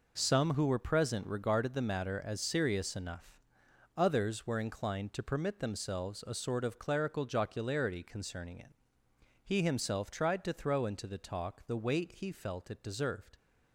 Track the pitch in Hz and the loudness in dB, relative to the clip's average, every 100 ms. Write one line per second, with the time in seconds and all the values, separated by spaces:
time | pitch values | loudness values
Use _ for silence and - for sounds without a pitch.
0 | _ - - 135 160 143 147 127 - 156 | _ -2 4 6 6 4 4 2 4 2
1 | 143 113 92 101 110 110 123 131 117 95 | 4 0 -2 -2 4 4 4 0 0 0
2 | 95 98 - 107 - 165 151 98 95 101 | 0 -2 -4 -4 0 2 4 2 0 -4
3 | 90 85 - - _ _ _ _ - - | -6 -8 -12 -20 _ _ _ _ -14 2
4 | 185 135 104 110 - 113 110 - 107 98 | 4 4 2 -2 -2 -2 -2 -2 -2 -2
5 | 101 - - 139 180 202 120 101 - 92 | -2 -6 -2 -2 -2 -2 -4 -4 -4 -2
6 | 92 104 - 117 - 123 120 - - 147 | -4 -6 -8 -6 -2 0 0 -4 -2 0
7 | 151 - 135 120 107 - 113 147 120 90 | 0 -2 0 0 0 -2 -2 0 0 -2
8 | 85 104 95 92 85 90 - - _ _ | -8 -8 -6 -6 -8 -10 -16 -20 _ _
9 | _ _ - _ - 196 170 127 - 98 | _ _ -20 _ 0 2 4 2 0 0
10 | 101 - 160 190 185 160 143 143 113 98 | -2 0 0 0 -4 -2 0 2 2 -2
11 | 98 98 - 92 87 - - 117 113 156 | -6 -8 -4 -4 -4 -6 -4 -2 2 2
12 | 175 - 196 - 104 92 - 104 107 101 | 0 -6 -8 -6 -6 -6 -8 -10 -6 -2
13 | 139 92 - - _ _ _ | -2 -2 -10 -20 _ _ _